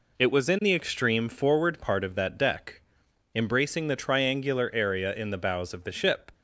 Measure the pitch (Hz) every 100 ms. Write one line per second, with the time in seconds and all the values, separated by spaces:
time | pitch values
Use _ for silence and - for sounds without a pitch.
0 | _ - 127 139 131 196 208 175 - -
1 | 120 113 117 - 139 151 170 156 - 98
2 | 95 92 95 - 139 - - - _ _
3 | _ _ _ 113 110 123 143 170 156 131
4 | - 135 131 135 135 127 120 117 101 95
5 | 95 101 107 98 98 90 90 92 92 -
6 | 185 - - _